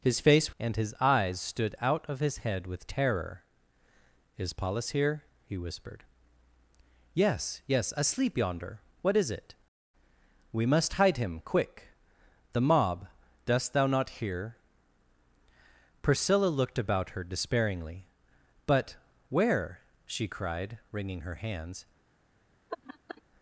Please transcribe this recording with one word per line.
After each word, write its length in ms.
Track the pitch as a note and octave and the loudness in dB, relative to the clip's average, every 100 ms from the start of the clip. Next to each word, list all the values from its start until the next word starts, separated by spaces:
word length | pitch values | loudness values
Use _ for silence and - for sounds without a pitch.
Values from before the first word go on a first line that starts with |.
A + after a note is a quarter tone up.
His 180 | B2+ A#2+ | 0 4
face 320 | D#3 D3+ - - | 6 6 4 -4
and 180 | A#2 A2 | -4 -2
his 180 | G#2+ - | -4 2
eyes 400 | C3 C3 F#2+ F#2 | 4 4 2 -2
stood 340 | - - A2 - | -8 -2 -4 -2
out 240 | B2 D#3 - | -2 -2 -4
of 140 | C3+ | -2
his 180 | D3 - | -2 -2
head 280 | A#2 F#2+ F#2 | -4 -4 -4
with 200 | F2+ - | -8 -6
terror." 560 | - C3+ G2 E2 F2+ _ _ _ _ _ _ _ _ _ - | -2 0 0 -4 -10 _ _ _ _ _ _ _ _ _ -8
Is 160 | F2+ | -6
Paulus 380 | - F#2+ G#2+ - | -4 -2 -2 -2
here?" 320 | C#3+ C#3+ D3+ _ _ | 0 0 -2 _ _
he 140 | _ F#2 | _ -6
whispered." 480 | F2 - - F#2+ - _ _ _ _ _ _ _ _ _ _ | -6 -10 -14 -18 -20 _ _ _ _ _ _ _ _ _ _
Yes, 480 | D#3+ G3 C3 - - - | 2 2 2 -6 -10 0
yes, 280 | C3 - - | 0 0 -2
asleep 400 | C#3 - C4 - | -2 0 0 2
yonder, 440 | G2 F2 F2+ G#2+ _ _ | 0 -2 -8 -12 _ _
what 160 | F#3 G3+ | 2 2
is 140 | D3 | 0
it?"" 240 | G2 - - _ _ _ _ _ _ _ _ _ | -4 -10 -20 _ _ _ _ _ _ _ _ _
We 140 | A2+ A#2 | 0 4
must 280 | D#3 - | 4 2
hide 220 | - G3 C#3+ | 4 4 4
him 240 | G#2 E2 | -4 -4
quick! 520 | - F3+ - - - _ _ _ - _ _ | 0 0 0 -8 -20 _ _ _ -20 _ _
The 80 | A#2+ | 0
mob, 460 | C3+ D#3+ G2+ F2 G2 - _ _ - | 4 4 4 -2 -8 -20 _ _ 0
dost 260 | B2 - | 0 2
thou 140 | C#3+ C3+ | 2 2
not 340 | C3+ C3 - | 2 -2 -4
hear?" 380 | G#2+ F2+ G#2+ - _ _ _ _ _ _ _ _ _ _ - _ _ _ | -4 -4 -8 -12 _ _ _ _ _ _ _ _ _ _ -20 _ _ _
Priscilla 460 | - C#3 - G3+ F#3+ | 2 2 4 4 4
looked 280 | C#3 B2+ - | 2 0 0
about 340 | G2+ F#2+ F2+ | 0 0 -2
her 120 | F#2+ | -6
despairingly." 840 | F2+ F#2 - A#2+ G#2+ F2+ D#2+ F2+ - _ _ _ _ _ - | -6 -6 0 0 0 -2 -8 -12 -18 _ _ _ _ _ 2
But, 300 | C3+ - - _ _ _ | 2 2 -16 _ _ _
where?" 500 | C3+ A#3 C#3+ E2+ F2+ _ _ | 0 2 2 -2 -10 _ _
she 220 | - - G#2+ | -12 -6 -6
cried, 520 | - F#2 E2+ G2+ A2+ _ | -4 -4 -4 -6 -10 _
wringing 300 | G#2 G2 F2+ | -6 -6 -6
her 160 | E2 E2+ | -8 -8
hands. 500 | A2+ F2+ E2 F#2 - _ _ _ _ _ _ _ _ - C4+ - _ - _ _ | -6 -6 -8 -12 -16 _ _ _ _ _ _ _ _ -14 -14 -20 _ -20 _ _